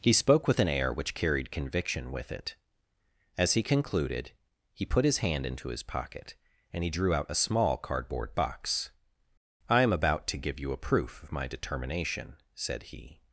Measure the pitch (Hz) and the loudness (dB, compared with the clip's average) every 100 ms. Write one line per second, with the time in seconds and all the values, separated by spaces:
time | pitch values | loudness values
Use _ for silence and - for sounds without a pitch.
0 | 123 113 - 151 - 127 92 69 65 64 | 6 4 6 6 6 4 4 2 0 0
1 | 69 - 82 71 64 - 69 87 - - | -4 0 2 2 0 -6 -2 -2 -2 -4
2 | 62 - - - - - _ _ _ _ | -4 -8 -6 -8 -8 -12 _ _ _ _
3 | _ _ _ - 90 117 110 139 143 92 | _ _ _ 0 2 2 4 2 2 0
4 | 67 64 67 _ _ _ _ - 98 123 | 0 -4 -6 _ _ _ _ -8 2 4
5 | 147 - 98 73 65 65 64 60 - - | 4 2 0 0 -2 -6 -6 -8 -6 -6
6 | - - - - _ _ _ 87 85 80 | -6 -12 -16 -20 _ _ _ -4 -2 0
7 | 92 78 - 76 - 110 98 64 - 65 | 2 2 0 -2 0 2 2 0 -2 -4
8 | 62 64 58 - - - - - - _ | -2 -6 -4 -2 -2 -2 -4 -4 -6 _
9 | _ _ _ _ _ _ - 120 123 87 | _ _ _ _ _ _ 2 4 4 4
10 | 80 78 - 71 76 67 69 65 - 110 | 2 2 -2 -4 -6 -4 -6 -6 0 0
11 | 62 - - 73 65 - - 67 64 85 | 0 -10 -8 -6 -6 -8 -6 -6 -4 -4
12 | 80 - 69 69 _ - - 60 - - | -4 -6 -10 -18 _ -10 -6 -6 -8 -16
13 | - - _ | -16 -20 _